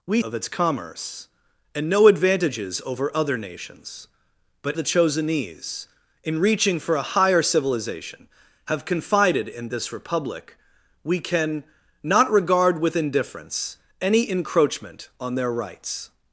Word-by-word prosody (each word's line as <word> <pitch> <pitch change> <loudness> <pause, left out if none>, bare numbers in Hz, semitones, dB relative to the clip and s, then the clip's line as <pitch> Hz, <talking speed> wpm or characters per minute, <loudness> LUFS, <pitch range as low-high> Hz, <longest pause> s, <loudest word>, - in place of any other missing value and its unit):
We 225 +5 +2
of 230 - -4
its - - -4
commerce 160 - -3 0.5
and 150 +2 -3
no 205 +3 +7
advantages 175 - +4
over 130 +2 -3
other 150 -4 +1
nations, 100 -6 -11 0.6
but 145 +2 -3
the 160 0 -4
Chosenese, 155 - 0 0.4
in 160 0 -3
reaching 200 -3 +3
for 165 +2 0
a 140 - -1
higher 185 -4 +4
civilization, 135 -10 -1 0.4
have 155 0 -3
confided 180 +2 +2
in 120 -1 -10
this 120 -1 -4
Republic, - - -6 0.5
we 175 +4 0
can 155 -4 -2 0.4
not 215 +10 +4
regard 180 -3 +4
with 165 +1 0
indifference 145 -4 -3 0.2
any 220 +4 +3
encroachment 175 -5 -1
on 125 0 -5
their 125 -2 -1
rights. 115 -7 -6
160 Hz, 130 wpm, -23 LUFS, 135-180 Hz, 0.6 s, no